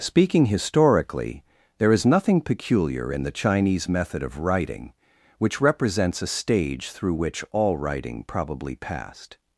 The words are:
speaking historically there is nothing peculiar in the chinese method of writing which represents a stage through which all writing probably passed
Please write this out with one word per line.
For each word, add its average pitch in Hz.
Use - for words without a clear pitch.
speaking 175
historically 90
there 110
is 113
nothing 180
peculiar 69
in 69
the 69
chinese 98
method 90
of 65
writing 73
which 107
represents 107
a -
stage 73
through 90
which 80
all 101
writing 65
probably 71
passed -